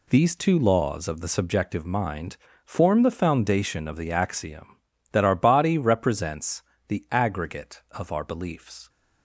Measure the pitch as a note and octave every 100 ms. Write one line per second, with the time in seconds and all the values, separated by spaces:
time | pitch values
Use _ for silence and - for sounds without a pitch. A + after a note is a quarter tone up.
0 | _ C#3 E3+ - - F3 G#2+ F#2 D2 C#2+
1 | E2 D#2+ E2+ - F2 G2+ F2 E2+ E2 G2
2 | F2+ D2 E2 - _ _ _ - F3 G#3+
3 | B3 - F3 C#3 G#2+ G2 G2 E2 D#2 D#2
4 | E2 E2+ F2+ - E2 D2+ - _ _ _
5 | _ G#2+ G2 F#2 A#2 C3+ D#3+ E3 A2+ A2+
6 | C3 G#2 E2 D2+ - - _ _ _ G2+
7 | _ B2 A#2+ F#2 E2 D2+ - - _ -
8 | F#2 D2+ D2+ E2 F2+ D#2+ - - - _
9 | _ _